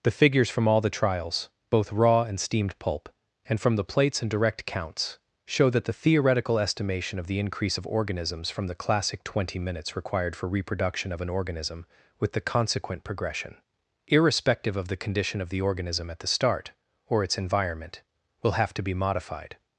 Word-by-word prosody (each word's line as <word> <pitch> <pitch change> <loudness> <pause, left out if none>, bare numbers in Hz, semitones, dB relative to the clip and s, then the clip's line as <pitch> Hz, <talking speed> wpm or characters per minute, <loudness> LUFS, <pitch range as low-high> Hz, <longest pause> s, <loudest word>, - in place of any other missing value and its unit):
The - - +4
figures 135 -6 +6
from 115 -3 +1
all 110 0 +6
the 110 - +2
trials, 90 -6 -1 0.2
both 110 -3 +3
raw 115 +2 +6
and 100 -5 -6
steamed 100 -2 -1
pulp, - - -4 0.4
and 110 -2 -1
from 125 -3 +4
the 100 - +1
plates 140 +7 +2
and 110 - -2
direct 110 0 +1
counts, - - -4 0.3
show 140 -3 +4
that 120 -2 +1
the 115 - -2
theoretical 130 -7 +4
estimation 95 -1 -1
of 85 - -8
the 100 - -2
increase 100 0 -1
of 90 - -8
organisms 90 -6 -2
from 100 -3 -5
the 90 - -6
classic 105 +2 -1
twenty 95 -3 -3
minutes 90 -3 -5
required 90 -4 -2
for 95 - -5
reproduction 95 0 -2
of 85 - -7
an 90 - -4
organism 85 -3 -4 0.3
with - - -1
the - - -1
consequent 115 -3 -1
progression, - - -6 0.5
irrespective 135 -9 +4
of 95 -2 -4
the 95 - -3
condition 100 0 -2
of 90 - -8
the 95 0 -3
organism 90 -3 -1
at 85 - -12
the - - -6
start, - - +2 0.3
or - - +2
its - - 0
environment, 90 -4 -2 0.4
will - - +3
have - - +1
to 105 - -5
be 95 -1 -3
modified. 95 -1 -4
100 Hz, 185 wpm, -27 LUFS, 90-110 Hz, 0.5 s, figures